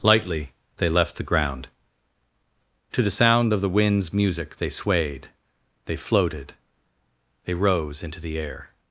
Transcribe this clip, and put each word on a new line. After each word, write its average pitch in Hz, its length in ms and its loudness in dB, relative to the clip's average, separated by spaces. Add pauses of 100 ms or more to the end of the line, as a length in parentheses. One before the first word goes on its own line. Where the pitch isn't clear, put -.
Lightly 95 500 2 (240)
they 87 120 0
left 82 280 2
the - 60 -6
ground. 73 440 -2 (1300)
To 120 100 0
the 101 80 2
sound 117 420 4
of 101 80 0
the 98 80 0
Wind's 101 420 2
music 90 440 -2
they 80 140 -4
swayed, 78 600 -2 (560)
they 85 100 -4
floated, 80 580 0 (920)
they 92 80 -4
rose 87 500 -2
into 80 160 -10
the 80 200 -6
air. 71 320 -10 (180)